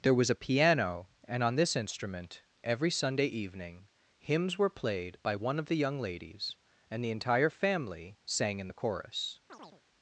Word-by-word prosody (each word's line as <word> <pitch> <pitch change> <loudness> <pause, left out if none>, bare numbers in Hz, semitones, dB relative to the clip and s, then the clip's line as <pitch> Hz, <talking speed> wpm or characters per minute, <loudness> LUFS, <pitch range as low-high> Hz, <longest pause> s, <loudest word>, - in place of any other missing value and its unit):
There 130 -1 +7
was 125 -1 +5
a - - +3
piano, 130 - +4 0.2
and 120 0 -1
on 120 +3 +2
this 165 +1 +4
instrument, 95 -4 -6 0.2
every 120 +8 +1
Sunday 140 -4 +2
evening, 95 -6 -8 0.3
hymns 175 +4 0
were 200 -1 +4
played 100 - -4
by 105 - +1
one 125 +9 -2
of 155 - -3
the 165 - +1
young 140 -2 0
ladies, 90 -9 -6 0.4
and 115 +2 -5
the 115 - -1
entire 120 +7 +3
family 105 - -2
sang 100 -2 0
in 95 - -9
the 95 - -11
chorus. - - -4
120 Hz, 170 wpm, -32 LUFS, 100-150 Hz, 0.4 s, There